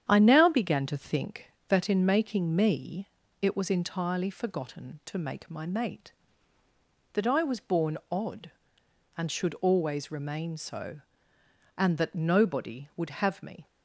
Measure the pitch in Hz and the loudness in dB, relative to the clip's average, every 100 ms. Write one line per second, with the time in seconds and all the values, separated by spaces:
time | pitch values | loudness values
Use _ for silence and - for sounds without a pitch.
0 | - 208 208 277 339 302 185 143 139 143 | 4 6 8 8 8 4 2 0 0 -6
1 | - - - - - _ _ 185 - 190 | -2 -2 -2 -10 -20 _ _ 0 2 2
2 | 185 202 214 202 170 165 214 160 131 180 | 4 2 0 -2 0 2 2 0 -4 -10
3 | 196 _ _ _ 196 196 190 185 175 190 | -12 _ _ _ -2 -2 -2 -2 -2 -4
4 | 175 180 190 - 220 160 123 - 127 151 | -2 -2 -4 -4 -6 -6 -10 -12 -14 -14
5 | - 190 147 131 - 160 160 202 233 - | -10 -6 -6 -8 -12 -10 -6 -4 -6 -8
6 | - _ _ _ _ _ _ _ _ _ | -20 _ _ _ _ _ _ _ _ _
7 | _ - 208 285 320 240 _ 175 156 156 | _ -2 0 0 0 -4 _ 0 0 -4
8 | _ 180 214 92 - _ _ _ _ _ | _ -4 -4 -8 -16 _ _ _ _ _
9 | _ - 165 - 175 - 185 185 156 147 | _ -6 -6 -2 -4 0 2 4 2 -4
10 | - 151 143 151 165 160 - 107 92 147 | -6 -8 -6 -6 -6 -8 -10 -8 -8 -12
11 | _ _ _ _ _ _ _ - 185 156 | _ _ _ _ _ _ _ -2 0 2
12 | 165 175 160 190 214 139 - 117 143 - | -2 0 2 4 2 0 -6 -12 -14 -8
13 | 165 - 202 190 - - - _ | -8 -2 -2 -2 -14 -16 -20 _